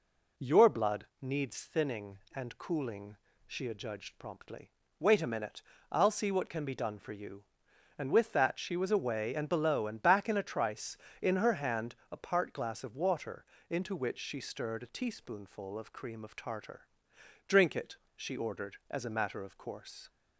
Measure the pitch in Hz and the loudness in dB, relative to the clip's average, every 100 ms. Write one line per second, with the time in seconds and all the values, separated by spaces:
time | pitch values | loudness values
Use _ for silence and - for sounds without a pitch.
0 | _ _ _ _ 127 165 226 120 107 104 | _ _ _ _ 4 10 10 8 2 0
1 | - _ 131 143 131 - - 165 147 113 | -6 _ -4 -2 -2 -6 -4 0 0 -2
2 | 101 101 - 135 123 - - 165 131 101 | -8 -14 -10 -8 -8 -10 -4 -2 -2 -6
3 | 101 107 _ _ - - 127 107 117 104 | -12 -16 _ _ -14 -6 -6 -6 -8 -8
4 | - _ 117 98 - 110 - _ _ _ | -12 _ -12 -12 -12 -14 -14 _ _ _
5 | 170 208 147 113 107 - - - _ - | 4 4 4 -2 -4 -10 -20 -20 _ 4
6 | 202 - 202 190 - 165 143 127 113 104 | 4 4 0 0 0 -4 -4 -2 -2 -4
7 | - 104 101 98 _ _ _ _ _ - | -10 -8 -8 -12 _ _ _ _ _ -6
8 | 135 196 226 151 131 - - 175 185 208 | 4 4 4 4 4 2 -4 -2 2 2
9 | 123 110 110 151 147 170 156 135 107 110 | 2 0 0 -2 0 2 2 2 0 2
10 | 170 196 214 208 190 160 113 107 - - | 6 6 4 -2 -2 -2 -2 -2 -10 -12
11 | - - 185 185 226 160 139 113 117 - | -18 -2 0 4 2 2 0 -2 -4 -10
12 | _ 147 - 175 135 - 117 110 120 127 | _ -14 -2 -2 0 -4 -4 -4 -10 -2
13 | 185 170 - - _ - _ 170 185 175 | 0 0 -4 -12 _ -20 _ -4 -2 -2
14 | 123 - - 139 - - 117 113 120 - | -2 -4 -8 -8 -8 -6 -4 -4 -8 -4
15 | 247 - - 104 98 - 95 104 110 - | -4 -6 -10 -10 -10 -10 -8 -8 -8 -10
16 | 127 113 107 - - 110 - - _ _ | -10 -8 -12 -10 -6 -6 -8 -18 _ _
17 | _ - - - - 196 175 123 - - | _ -20 -20 -20 4 6 6 0 -6 -16
18 | _ - - 131 113 98 101 - _ 143 | _ -14 -8 -4 -4 -4 -8 -10 _ -6
19 | 113 110 104 107 98 - - 104 - - | -2 0 0 -2 -10 -10 -10 -10 -12 -16
20 | - _ _ | -18 _ _